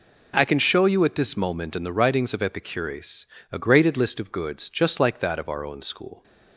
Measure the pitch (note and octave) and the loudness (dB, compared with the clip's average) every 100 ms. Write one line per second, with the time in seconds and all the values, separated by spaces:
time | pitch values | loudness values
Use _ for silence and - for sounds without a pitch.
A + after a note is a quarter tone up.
0 | _ _ _ C#3 C#3 D3 - F3+ F#3+ G3 | _ _ _ 0 2 2 4 4 4 4
1 | D#3 - C3+ - F#2 E2+ E2 F2 F2 F2+ | 2 2 -2 0 -2 -2 -4 -4 -2 2
2 | B2 C3 B2 G#2 G2 - - - D#2+ C#2+ | 2 2 -2 -2 -4 -4 -8 -6 -6 -6
3 | - - - - - - A2 C#3 D#3+ C3+ | -6 -6 -8 -20 -12 -6 4 6 6 2
4 | A#2+ - G2+ F#2 D#2 C#2+ - - E3 - | -2 -2 -8 -6 -6 -6 -10 -2 -2 2
5 | B2+ - F2+ D#2+ D#2 D2 D2 C#2+ - - | 0 0 -4 -4 -6 -8 -8 -8 -10 -10
6 | - - _ _ _ | -14 -18 _ _ _